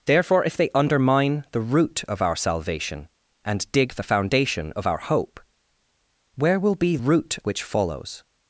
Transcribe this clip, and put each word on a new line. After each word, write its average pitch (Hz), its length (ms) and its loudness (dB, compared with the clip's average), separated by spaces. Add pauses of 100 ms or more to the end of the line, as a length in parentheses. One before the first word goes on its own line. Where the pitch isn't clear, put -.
Therefore 175 380 4
if - 140 -2
they 170 160 2
undermine 139 760 2
the 117 100 -2
root 135 460 0
of 98 140 -4
our 87 140 2
salvation 78 720 -4 (380)
and 104 260 -4
dig 131 200 2
the - 100 -8
foundation 98 720 0
of 98 120 -4
our 85 120 0
hope, - 420 -4 (960)
where 170 240 0
will 202 160 2
be 175 200 0
root 139 460 0
which - 200 -4
follows? - 640 -4 (240)